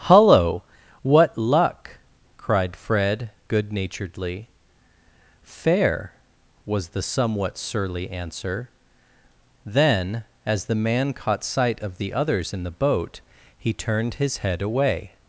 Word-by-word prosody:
"Hullo, 185 - +8 0.4
what 150 +2 +6
luck?" 140 +10 +2 0.5
cried 90 -2 0
Fred, 105 +2 -1 0.2
good 105 -1 0
naturedly. 95 0 -6 1.0
"Fair," - - 0 0.5
was 100 -5 -3
the 95 - -5
somewhat 110 -7 -1
surly 95 -5 -4
answer. 95 +6 -7 1.0
Then, 110 -4 +2 0.2
as 110 -4 -1
the 115 - -1
man 120 +5 +1
caught 105 -5 -3
sight 120 -5 0
of 95 -4 -8
the 100 -2 -5
others 145 -3 -1
in 90 -2 -6
the 90 - -5
boat, 85 - -1 0.4
he 115 - -2
turned 115 +1 -2
his 140 -2 -1
head 95 -2 -3
away. 110 -3 -1
105 Hz, 120 wpm, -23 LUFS, 95-125 Hz, 1.0 s, Hullo